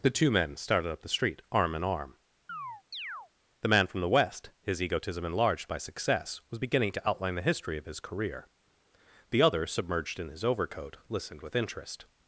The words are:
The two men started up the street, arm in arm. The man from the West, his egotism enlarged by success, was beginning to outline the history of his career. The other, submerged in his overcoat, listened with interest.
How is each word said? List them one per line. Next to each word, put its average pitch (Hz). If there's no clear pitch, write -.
The 135
two 143
men 82
started 87
up 76
the -
street, 92
arm 87
in 80
arm. 78
The 113
man 104
from 95
the 87
West, 117
his 92
egotism 87
enlarged 90
by 80
success, -
was 117
beginning 120
to -
outline 95
the 90
history 85
of 73
his 80
career. 90
The 117
other, 85
submerged 87
in 82
his 78
overcoat, 95
listened 95
with 80
interest. -